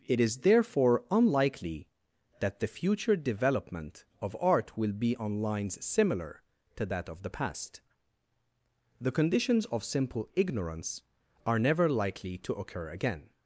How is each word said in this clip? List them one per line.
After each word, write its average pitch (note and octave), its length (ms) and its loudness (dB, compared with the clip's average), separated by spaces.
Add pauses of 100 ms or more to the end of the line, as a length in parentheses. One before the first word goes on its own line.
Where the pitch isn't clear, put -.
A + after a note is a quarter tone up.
It B2 120 2
is A#2 200 2
therefore D#3+ 720 4
unlikely C#3 760 2 (520)
that G2+ 200 -2
the - 80 0
future G3+ 480 0
development A2+ 880 -4 (140)
of G2+ 200 -6
art F3 380 0
will G#2+ 160 0
be A#2 240 0
on G#2 240 -4
lines G#2 420 -4
similar A#2+ 580 0 (340)
to A2+ 120 -2
that F2+ 200 -4
of E2+ 140 -12
the F#2 80 -6
past. - 520 -6 (1200)
The B2 120 -2
conditions G#3+ 560 2
of A2+ 160 -4
simple B2+ 520 -4
ignorance F#2+ 680 -4 (420)
are A#2 140 2
never D#3 300 2
likely G2+ 500 -2
to - 140 -6
occur F2 360 -6
again. F2+ 420 -4 (140)